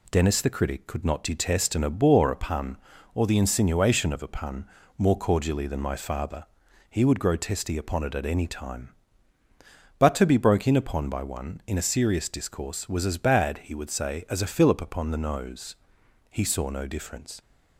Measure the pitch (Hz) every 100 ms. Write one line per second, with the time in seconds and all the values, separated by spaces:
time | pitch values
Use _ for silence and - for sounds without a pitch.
0 | - 90 90 - 135 - 69 67 - 85
1 | 85 73 - 78 - 85 - 82 76 85
2 | 147 131 71 67 - 76 67 65 - -
3 | - - 107 104 98 - 98 82 113 120
4 | 82 71 71 - 73 67 67 - _ -
5 | 98 95 - 85 76 73 71 69 69 69
6 | - 71 73 69 - _ _ _ _ 107
7 | 131 139 95 82 - 101 - 78 - 85
8 | 71 69 71 85 85 - 65 62 64 _
9 | _ _ _ _ _ _ - - _ _
10 | 143 - 180 123 113 101 131 135 - 80
11 | 71 67 69 64 69 - - 92 - 127
12 | 120 87 - - - - 69 - - 92
13 | 95 85 127 127 73 80 - 76 76 -
14 | 71 73 - 95 98 - 160 90 82 -
15 | 80 78 78 71 64 62 - - _ _
16 | _ _ _ - 101 - 69 69 69 78
17 | - - - - _ _ _